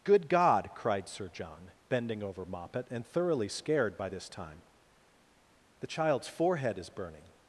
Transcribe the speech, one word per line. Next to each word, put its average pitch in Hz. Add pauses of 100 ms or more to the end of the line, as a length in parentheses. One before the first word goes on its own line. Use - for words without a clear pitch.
Good 196
God!" 143
cried 101
Sir -
John, 87 (140)
bending 113
over 95
Moppet, 92
and 113
thoroughly 165
scared 117
by 98
this 92
time," 80 (1200)
the 131
child's 156
forehead 143
is 87
burning." 82 (200)